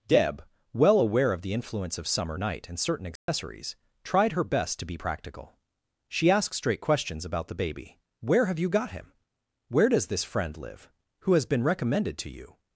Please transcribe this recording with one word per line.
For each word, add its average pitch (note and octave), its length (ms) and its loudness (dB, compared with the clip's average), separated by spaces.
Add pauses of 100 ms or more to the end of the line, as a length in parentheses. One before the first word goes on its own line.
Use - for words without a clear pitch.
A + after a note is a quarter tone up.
Deb, E2 360 2 (300)
well F3+ 260 6
aware A#2 320 4
of F2+ 100 -2
the F#2+ 120 -4
influence G#2 440 -4
of E2+ 100 -8
summer D#2+ 300 -2
night F#2 340 -4
and E2+ 100 -8
certain A#2+ 280 -4
accessories, C#2+ 720 -8 (260)
tried G3+ 300 2
her D#3 120 -2
best G#2 340 -2
to E2+ 60 -8
be E2 120 -6
practical. - 580 -8 (560)
She E3 220 2
asked G3+ 240 2
straight G#2+ 260 -2
questions F2 440 0
about E2+ 240 -4
the F2+ 60 -6
baby. E2 440 -4 (220)
"Where F#3 260 4
have F3+ 120 -2
you F3+ 100 0
got G#3 220 0
him? - 220 -12 (560)
Where D#3+ 200 4
does E3+ 180 2
this - 180 -2
friend E2 320 -4
live A1+ 340 -12 (300)
who F#3+ 120 2
has D#3+ 140 4
been B2 160 0
recommended C3+ 560 0
to - 120 -10
you?" B1+ 260 -16 (180)